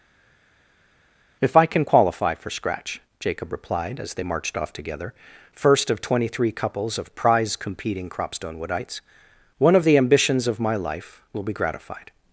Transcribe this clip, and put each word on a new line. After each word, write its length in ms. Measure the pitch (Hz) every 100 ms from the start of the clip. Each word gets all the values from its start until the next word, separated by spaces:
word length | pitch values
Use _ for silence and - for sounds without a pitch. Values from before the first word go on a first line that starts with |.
| _ _ _ _ _ _ _ _ _ _ _ _ _ _
"If 140 | 135
I 120 | 160 165
can 180 | 175
qualify 500 | 147 135 95 - 92
for 160 | 82 -
scratch," 500 | - 90 - - - _ _
Jacob 320 | 101 82 82
replied, 480 | 87 - 87 85 90
as 140 | -
they 100 | -
marched 340 | 92 82 - -
off 160 | 76
together, 400 | - 80 76 90 _ - - -
first 360 | - 147 139 -
of 100 | 110
twenty 300 | - 123 117
three 240 | - 117
couples 440 | - 104 104 110 -
of 160 | -
prize 440 | - 117 117 110 -
competing 500 | - 95 113 95 90
Cropstone 500 | - 113 - 82 80
Woodites, 440 | 82 90 - - _ _ _ _ _ _
"one 180 | 151 185
of 100 |
the 140 | 160 147
ambitions 480 | 123 139 - 131 120
of 140 | 107
my 160 | 113 110
life 500 | 80 78 - - _
will 100 | 110
be 100 | 101
gratified." 580 | 101 87 - - - - _ _